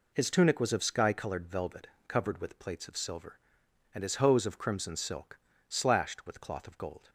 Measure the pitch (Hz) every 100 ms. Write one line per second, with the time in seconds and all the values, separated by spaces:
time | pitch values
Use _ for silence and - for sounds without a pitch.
0 | _ - 135 - 175 143 120 110 - -
1 | 107 104 107 92 85 92 90 - - _
2 | - 123 107 87 90 - - 85 - -
3 | - 85 - - _ _ _ _ _ 98
4 | 95 - 135 127 98 - - 98 - 82
5 | - 78 - - _ _ _ - 131 110
6 | 78 - - - - 76 - - 80 71
7 | _